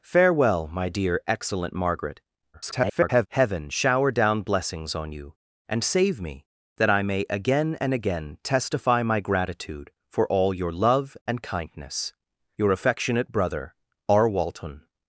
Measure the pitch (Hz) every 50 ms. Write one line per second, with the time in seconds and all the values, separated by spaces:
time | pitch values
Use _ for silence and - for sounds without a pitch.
0 | _ - - 180 185 185 170 147 135 113 95 82 80 78 82 92 92 90 87 101
1 | 98 90 87 85 _ - 110 - - - 104 92 87 - - 90 90 87 85 73
2 | - 73 71 - _ _ _ _ _ _ _ - - - - - 127 - - -
3 | - 85 123 123 104 _ - 131 131 104 98 82 73 73 - - - 135 127 131
4 | 139 139 113 120 110 107 107 107 95 101 101 92 87 - - 80 80 76 - 80
5 | 78 76 76 73 71 71 - _ _ _ _ _ _ - 107 117 - - - 185
6 | 185 202 170 110 90 78 69 69 _ _ _ _ _ _ _ _ 110 107 101 101
7 | 98 101 98 95 98 - - 101 98 127 131 147 156 160 160 - - 131 135 120
8 | 98 101 90 82 76 76 78 _ _ - 135 131 - - - 135 - 127 120 120
9 | 117 113 110 107 92 - 98 92 92 87 87 _ - - 78 73 71 - _ _
10 | _ _ - - 113 - 95 95 92 98 95 90 90 85 82 87 104 117 127 139
11 | 139 139 - - _ - 120 120 - - - 87 80 - _ 80 71 67 - -
12 | - - _ _ _ _ _ _ _ _ _ - 107 101 95 - - 127 117 -
13 | - - 120 117 123 - 113 107 92 82 78 76 67 - _ _ _ _ _ _
14 | _ - 101 104 117 113 101 95 82 85 - - - 78 71 76 _ _ _ _
15 | _